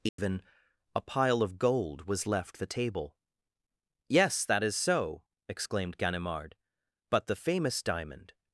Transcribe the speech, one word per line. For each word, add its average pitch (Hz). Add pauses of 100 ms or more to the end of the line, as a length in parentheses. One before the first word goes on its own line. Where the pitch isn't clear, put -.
Even, 95 (540)
a 110
pile 131
of 92
gold 90
was 98
left 101
the -
table." 98 (920)
"Yes, 175
that 104
is 107
so," 95 (220)
exclaimed 95
Ganimard, 87 (560)
"but 113
the 113
famous 165
diamond?" 82 (220)